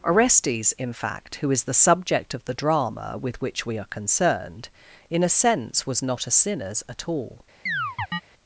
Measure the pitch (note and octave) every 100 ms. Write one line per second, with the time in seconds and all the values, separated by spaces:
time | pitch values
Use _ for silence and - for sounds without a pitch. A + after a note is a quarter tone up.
0 | - F#3 B3 - D3+ A2+ A2 - B2+ A#2
1 | A2+ G2 - - C#3+ C3 - C3+ - F3
2 | F#3 C#3 - B2 - B2+ D3 D#3 A#2 A2
3 | G#2+ A2+ C3 - C3 - - A2 - -
4 | G#2 - F3 G#2 - E2+ - _ - -
5 | _ E3+ F3 - A#3+ G3+ A2 - - B2+
6 | C3 B2 - - G3+ F#3+ F#2+ G#2 - -
7 | - D#3+ A2+ - _ _ C6+ C6+ C6+ B5+
8 | G#5 A#5 _ _